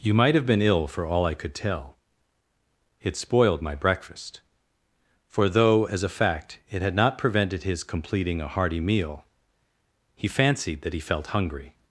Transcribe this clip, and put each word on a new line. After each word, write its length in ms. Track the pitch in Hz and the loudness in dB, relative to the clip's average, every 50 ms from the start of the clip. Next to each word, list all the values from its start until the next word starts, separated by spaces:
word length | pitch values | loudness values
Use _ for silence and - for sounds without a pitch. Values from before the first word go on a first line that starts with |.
| - | 2
"You 120 | 107 104 | 4 4
might 180 | 113 120 139 156 | 6 6 6 4
have 140 | 160 135 | 2 4
been 160 | 123 113 101 104 | 4 2 4 4
ill 240 | 104 98 82 76 | 4 4 2 0
for 180 | 73 - - 85 | -2 -6 -6 -4
all 220 | 80 85 87 90 | 0 0 2 2
I 80 | 82 78 | 0 -2
could 180 | - - 78 - | -4 -10 -10 -10
tell. 440 | - - 104 92 76 69 65 _ _ _ _ _ _ _ _ _ _ _ _ _ _ _ _ _ _ _ _ _ _ | -6 -4 -4 -4 -4 -8 -14 _ _ _ _ _ _ _ _ _ _ _ _ _ _ _ _ _ _ _ _ _ _
It 140 | - 98 78 | -6 -6 -6
spoiled 460 | - - _ 120 123 120 104 85 73 | -6 -6 _ 4 4 4 4 2 0
my 140 | 78 73 73 | -4 -8 -8
breakfast!" 680 | 71 - 95 92 - - - - - - - - - _ _ _ _ _ _ _ _ _ _ _ _ _ _ _ _ _ | 0 0 0 0 0 -6 -20 -18 -18 -18 -18 -18 -20 _ _ _ _ _ _ _ _ _ _ _ _ _ _ _ _ _
For 200 | _ - - 101 | _ 0 2 2
though, 380 | 98 90 110 113 110 110 110 110 | 4 4 4 6 6 6 4 2
as 160 | 98 101 90 | 0 -2 -4
a 80 | 98 92 | -4 -6
fact, 480 | - - 113 95 82 80 - - - _ _ _ | -2 0 0 0 0 -4 -8 -16 -20 _ _ _
it 100 | - 92 | -6 -4
had 140 | 90 98 90 | -4 -2 2
not 240 | 98 110 135 135 - | 2 2 2 2 0
prevented 420 | - 127 101 107 101 95 98 85 | -4 0 0 0 0 0 -4 -6
his 220 | - 95 90 85 - | -4 -4 -4 -4 -6
completing 580 | - - 85 80 - - 98 90 87 85 82 | -6 -8 -8 -6 -4 -4 -2 -2 -2 -4 -4
a 60 | 78 | -6
hearty 320 | 73 - 98 92 87 82 85 | -6 -2 -2 -2 -2 -2 -2
meal, 480 | 82 95 110 104 85 76 73 73 _ _ _ _ _ _ _ _ _ _ _ _ _ _ _ _ _ _ _ | -2 0 0 0 -2 -4 -8 -14 _ _ _ _ _ _ _ _ _ _ _ _ _ _ _ _ _ _ _
he 120 | _ - | _ -6
fancied 540 | 101 - - 135 139 139 - - 92 80 73 | -4 0 2 2 2 2 0 -4 -6 -8 -6
that 120 | - 82 82 | -6 -6 -6
he 60 | 80 | -6
felt 280 | - - 87 76 78 | -4 -4 -4 -4 -4
hungry. 480 | - - 104 95 82 76 69 69 - _ _ _ _ | -4 -2 -2 -2 -2 -6 -10 -14 -16 _ _ _ _